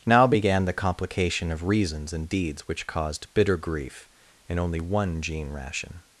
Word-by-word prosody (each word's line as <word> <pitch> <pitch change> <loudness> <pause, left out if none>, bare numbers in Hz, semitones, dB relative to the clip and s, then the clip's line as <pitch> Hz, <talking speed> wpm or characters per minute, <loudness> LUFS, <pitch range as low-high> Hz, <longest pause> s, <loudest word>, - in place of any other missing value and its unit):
Now 120 +2 +9
began 100 -5 +4
the 90 - 0
complication 90 -2 -1
of 80 +1 -5
reasons 85 -6 0
and 80 -1 -5
deeds 85 -6 -3
which - - -5
caused 75 -1 -4
bitter 100 -3 +4
grief 80 -5 -7 0.4
in 85 +1 -1
only 85 -1 -1
one 90 -1 -1
gene 80 -2 -4
ration. 70 +4 -7
85 Hz, 165 wpm, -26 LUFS, 80-95 Hz, 0.4 s, Now